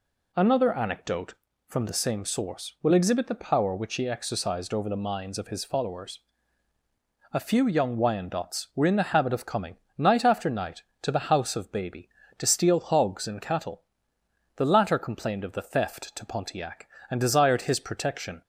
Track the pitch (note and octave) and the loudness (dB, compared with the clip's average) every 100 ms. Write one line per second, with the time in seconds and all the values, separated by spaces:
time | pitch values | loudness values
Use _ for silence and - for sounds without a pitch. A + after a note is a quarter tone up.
0 | _ _ _ - G#3 C4 B3+ C#3 G#2+ F2+ | _ _ _ 2 4 6 4 2 -2 -2
1 | - F2 F#2 - _ _ _ C3+ G#2+ F2+ | -2 -4 -4 -14 _ _ _ -2 -2 -2
2 | C3 G#2+ G2+ - F#2+ F2 - _ D#3 F3+ | -2 -2 -4 -4 -6 -8 -12 _ 4 4
3 | F#3 B3 - A3+ - C#3 G2+ F#2+ A2 - | 4 2 -2 -8 0 2 2 -2 -4 -4
4 | B2+ A#2 - A2+ G#2 F2+ F2+ G#2+ G#2 G2+ | -4 -4 -6 -4 -2 -4 -2 -4 -2 -4
5 | G2+ G2 F#2+ G2 G2+ G2 - C#3 A2+ F2+ | -4 -6 -6 -8 -8 -8 -4 -2 -2 -8
6 | F#2+ - _ _ _ _ _ _ _ _ | -12 -18 _ _ _ _ _ _ _ _
7 | _ _ _ D3 - A3+ C4 D#3 B2+ A#2+ | _ _ _ -6 0 2 4 2 0 2
8 | A#2 G#2 F2+ F2+ F2 - - - D#3+ G#3 | 2 2 -4 -6 -6 -8 -8 0 2 2
9 | F3+ D#3+ B2+ B2 - A#2 E2+ - _ - | 2 2 2 -4 -4 -6 -6 -12 _ 0
10 | D#3+ A#3 A#3+ A3 D#3+ A2 F2 - _ _ | 2 4 4 2 0 -2 -6 -10 _ _
11 | - C#3 - D3+ B2 A#2 F#2 G#2+ F#2 E2 | -2 -2 2 2 2 -6 -4 -6 -6 -10
12 | - _ - _ A2+ - F3 E3+ - D#3 | -18 _ -20 _ 0 4 4 4 4 2
13 | G#2+ F#2 - G#2 - D#3+ - E2 _ _ | 2 -2 -8 -8 -4 -4 -4 -14 _ _
14 | _ _ _ _ _ - C3+ G#3 G3 D3+ | _ _ _ _ _ -2 4 4 4 0
15 | - G#2+ A2+ G2+ F#2+ G2 - C#3 G#2 - | -2 -6 -4 -4 -4 -8 -2 -2 -2 -6
16 | - - - G2 F#2+ F#2 E2 - - - | -14 -14 -8 -8 -6 -10 -10 -12 -20 -20
17 | - B2 B2 C#3 C#3 B2 - C3 - A#2 | -6 0 2 6 6 4 2 -2 -2 -4
18 | C#3+ - - E2+ | -4 -4 -12 -12